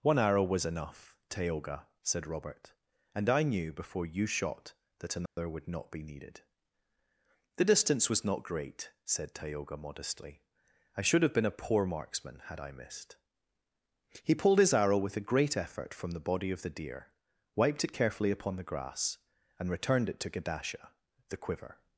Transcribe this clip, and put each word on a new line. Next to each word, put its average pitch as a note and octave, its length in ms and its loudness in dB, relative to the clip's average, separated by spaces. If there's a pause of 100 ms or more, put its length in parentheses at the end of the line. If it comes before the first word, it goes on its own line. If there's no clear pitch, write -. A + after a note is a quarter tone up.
"One D3+ 160 4
arrow G2+ 260 6
was F2+ 220 2
enough, E2 540 -6 (100)
Tayoga," D#2 560 -4 (160)
said - 240 -4
Robert, D2+ 480 -8 (400)
"and G#2 160 2
I C#3 140 4
knew F#2+ 280 0
before F2 340 -4
you F2 200 0
shot - 480 -4 (240)
that - 180 -6
another E2+ 320 -6
would D#2+ 200 -8
not E2+ 240 -8
be D#2+ 100 -8
needed." D2+ 400 -14 (1160)
"The F3+ 80 2
distance F#3 460 4
was A2 140 0
not G2+ 220 -2
great," D2+ 460 -6 (140)
said - 300 -4
Tayoga D2 420 -6
modestly. D2 640 -10 (560)
"I G2+ 60 -4
should E3+ 220 4
have D3+ 80 2
been A2 160 4
a - 160 -6
poor G#2 200 4
marksman C#2+ 600 -6
had D#2 160 -12
I C#2 100 -10
missed." - 460 -16 (1040)
He D#3 140 4
pulled G3 240 6
his F3+ 120 8
arrow G2+ 260 6
with G2 180 0
a G2+ 140 -4
great C#3+ 280 4
effort - 380 -6
from - 160 -6
the E2+ 180 -4
body F#2 220 0
of F2+ 100 -4
the F2 100 -4
deer, C#2+ 420 -10 (420)
wiped C#3+ 280 2
it - 120 -4
carefully G#2 400 2
upon G2 240 -2
the F#2 80 -8
grass, - 540 -6 (420)
and F2+ 100 -2
returned A#2 400 0
it - 100 -8
to F2 100 -6
gadasha, - 600 -6 (380)
the - 100 -6
quiver. - 400 -8 (200)